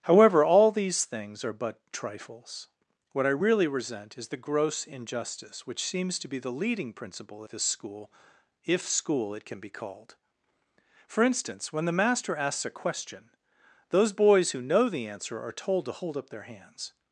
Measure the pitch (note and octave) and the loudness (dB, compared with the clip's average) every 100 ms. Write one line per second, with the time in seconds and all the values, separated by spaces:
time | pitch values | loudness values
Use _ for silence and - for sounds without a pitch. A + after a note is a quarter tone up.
0 | - F3+ A3 E3+ D#3 F3+ A3 G#3+ F#3+ - | 8 10 10 8 8 8 8 4 -2 -2
1 | - A2+ G#2 G#2 A#2+ G#2+ A#2+ - _ - | -4 -6 -8 -6 -8 -4 -6 -6 _ -10
2 | A2+ G#2 - A#2 - - - _ _ _ | -8 -10 -14 -18 -16 -16 -16 _ _ _
3 | _ C#3 C3+ C#3 G#3 A3 D#3+ C3+ A2+ G#2+ | _ 0 0 2 2 4 2 0 -4 -10
4 | G#2+ - A2+ C3+ C3+ D3 D3+ D3+ - C3+ | -12 -14 -12 -10 -2 0 0 -2 -10 -12
5 | A2+ B2 A2 - A2 - - B2+ - F3+ | -8 -8 -8 -12 -14 -16 -10 -6 -4 -2
6 | F#3 F3+ C3+ C3 B2+ B2+ G#3+ A3+ C3 - | -4 -6 -6 -8 -6 -4 -4 -2 -6 -10
7 | G#2+ - A#2 G#2 G#2+ G#2+ - - G#2+ G#2 | -14 -14 -16 -16 -14 -4 -4 -4 -8 -12
8 | G#2 _ _ _ _ _ - F3+ - - | -16 _ _ _ _ _ -4 -4 -2 -4
9 | - C#3 G#2 G#2 - G#2 G2+ - G#2 G2 | 0 -2 -2 -6 -12 -14 -12 -12 -12 -12
10 | A2+ _ _ _ _ _ _ _ _ _ | -20 _ _ _ _ _ _ _ _ _
11 | _ - A#3+ B3 - G2 - D#3 E3+ F3 | _ 2 2 2 -6 -8 -6 -2 0 2
12 | A3 B3 - D3+ C#3+ - - - F3+ - | 0 0 -4 -2 -2 -2 -8 -4 -6 -6
13 | - F#2+ _ _ _ _ _ _ _ F3 | -12 -16 _ _ _ _ _ _ _ 2
14 | A3 F#3+ G#3 G3 E3+ C3+ B2+ F3+ B3 D#3+ | 2 4 6 6 4 -4 2 2 2 -2
15 | A2 G2+ - A2+ A#2+ - - F#3 C3 G#2 | -6 -8 -10 -8 -8 -8 -2 -2 -2 -8
16 | F3 C#3 - G#2+ G#2 G#2 F2 - - _ | -6 -6 -8 -14 -14 -18 -20 -16 -16 _
17 | _ | _